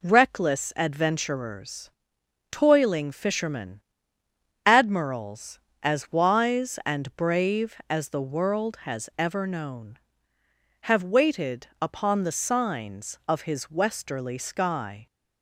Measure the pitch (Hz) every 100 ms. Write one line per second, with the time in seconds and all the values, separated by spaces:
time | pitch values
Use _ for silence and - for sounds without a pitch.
0 | 175 233 262 - 170 139 - - 160 143
1 | 160 160 - 139 117 101 95 - - _
2 | _ _ _ _ _ - 294 294 247 165
3 | 147 - 208 - 165 135 95 95 _ _
4 | _ _ _ _ _ _ - 240 226 190
5 | 143 123 104 107 - - _ _ 143 151
6 | - 160 180 214 233 247 254 - - 147
7 | 131 - 170 170 185 214 220 - - 160
8 | 147 143 135 151 190 208 220 - - 113
9 | - - 165 196 190 175 147 123 107 117
10 | _ _ _ _ _ _ _ _ - 226
11 | 180 226 302 285 139 123 - _ 160 -
12 | 202 202 175 - - 247 233 139 107 98
13 | - - - 156 - 139 - 156 214 -
14 | - 135 127 127 - - 185 156 104 101
15 | 110 _ _ _